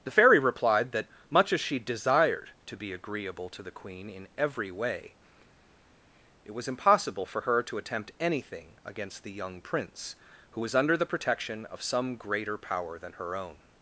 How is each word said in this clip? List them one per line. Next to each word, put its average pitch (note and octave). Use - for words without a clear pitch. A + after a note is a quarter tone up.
The C3
Fairy A3
replied A#2+
that, A2
much F#3+
as D#3+
she -
desired B2
to -
be G2+
agreeable F#2
to -
the F2+
Queen F#2+
in F#2+
every B2+
way, G2+
it G#2+
was A#2+
impossible B2+
for -
her A#2+
to A#2
attempt G#2
anything A2+
against G2+
the G#2
young F#2
Prince, -
who -
was A2+
under D3+
the D#3+
protection A2+
of -
some B2+
greater G#2
Power F2
than F2
her F2+
own. F2